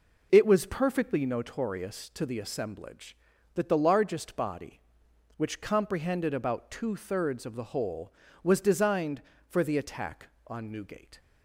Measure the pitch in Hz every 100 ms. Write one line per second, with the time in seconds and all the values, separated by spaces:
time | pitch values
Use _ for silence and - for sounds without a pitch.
0 | _ _ _ 196 214 190 - - 269 269
1 | - 160 131 120 117 - 120 92 92 -
2 | - - 143 117 101 - 107 98 82 -
3 | - - _ _ _ - 165 160 156 202
4 | 214 160 - - 110 87 80 - _ _
5 | _ _ _ - 151 - - 214 208 180
6 | 170 180 165 139 127 117 - - 226 196
7 | - 190 160 123 127 117 117 147 104 80
8 | 104 _ - - 170 190 202 175 208 196
9 | 156 139 - _ _ 180 151 147 - -
10 | 92 - - _ - 117 110 107 98 -
11 | - - _ _